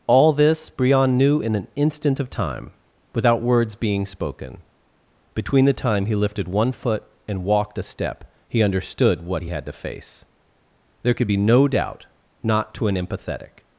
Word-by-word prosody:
All 135 +6 +7
this 155 +2 +3
Brion 130 0 +3
knew 140 +3 +4
in 110 -1 -1
an 100 - -4
instant 145 -1 0
of 135 -3 -3
time, 85 - -5 0.4
without 115 -1 +3
words 120 -3 +2
being 100 -2 -1
spoken. 95 -1 -8 0.7
Between 135 -1 +3
the 140 - +5
time 105 -6 -1
he 110 - 0
lifted 105 -2 -2
one 105 +7 +1
foot 115 -4 -3 0.2
and 95 -3 -4
walked 105 +1 0
a - - -3
step - - -7 0.2
he 115 - +1
understood 95 -4 +1
what 90 +2 -4
he 85 -1 -8
had 85 - -6
to - - -9
face. - - -11 0.8
There 120 - +3
could 120 -1 -1
be 100 -2 0
no 120 +7 +6
doubt, 135 - -3 0.3
not 110 -1 0
to 110 - -1
an 100 - 0
empathetic. 90 -1 -7
110 Hz, 175 wpm, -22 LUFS, 100-135 Hz, 0.8 s, All